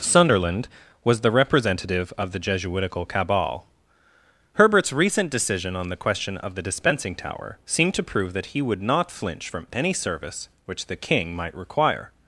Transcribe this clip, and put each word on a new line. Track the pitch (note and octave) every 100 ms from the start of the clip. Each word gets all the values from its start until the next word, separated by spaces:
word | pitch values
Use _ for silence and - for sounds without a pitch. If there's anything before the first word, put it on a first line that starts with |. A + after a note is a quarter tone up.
Sunderland | - F3 E3+ G2+ F2 F#2 - - - _
was | A#2+ A#2
the | A#2
representative | A#2+ C3+ D3 A2 F#2 F#2 F2+ F2+ -
of | G2
the | F#2
Jesuitical | F#2 F#2+ F2+ F#2 F#2+ F2+
cabal. | F2 G2 F#2 G2 D#2+ - - _ _ _ _ _ _ _ _
Herbert's | - G#3+ G3+ -
recent | C3+ G3 G#3+ F3+
decision | A#2+ - F#2+ F#2
on | F#2 F2+
the |
question | F2+ G#2+ G2 - F#2+
of | G2+
the | F#2
dispensing | F#2 - E3 D3 F#2+
tower | F#2 - - - -
seemed | - - E3+
to | -
prove | F3 A2 F#2
that | F#2+ -
he | C#3+
would | C3 F#2+
not | G#2 D3+ F3
flinch | - G2 - -
from | - -
any | A2+ E3+
service | F#3 G2+ D#2+ D2 - - _
which | - D#2 -
the |
King | F2+ - C#3+ E2+
might | E2+ E2+
require. | - F2+ - D3+ D#2 - _